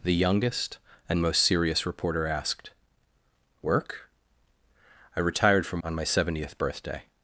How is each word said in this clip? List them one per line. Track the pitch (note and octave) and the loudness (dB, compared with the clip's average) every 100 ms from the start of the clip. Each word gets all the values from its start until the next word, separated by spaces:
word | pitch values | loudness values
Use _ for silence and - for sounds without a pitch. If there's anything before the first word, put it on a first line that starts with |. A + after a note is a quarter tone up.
the | F2 | 0
youngest | F2 F2+ G2+ A#2+ - - - _ - - | 2 4 2 0 -2 -8 -10 _ -20 -2
and | F2+ | 0
most | E2+ D#2+ | 2 2
serious | - F2 E2 D#2+ | 2 2 2 0
reporter | F2+ - F2 D#2+ | -4 -4 -2 -2
asked. | D#2 D2+ - - - _ _ _ _ _ _ _ _ _ | -2 -2 -4 -8 -12 _ _ _ _ _ _ _ _ _
Work? | - F3+ - - - _ _ _ _ _ _ _ _ - - | 0 0 -2 -16 -16 _ _ _ _ _ _ _ _ -20 -8
I | - | -2
retired | F2 - G#2 G2 | 0 4 4 4
from | E2+ F2 | 2 -6
on | E2 | -4
my | D#2+ | -4
seventieth | D2+ - E2+ D#2+ C#2+ - | 0 0 0 -2 -6 -4
birthday. | C#2+ - - D2 - _ | -4 -4 -10 -10 -12 _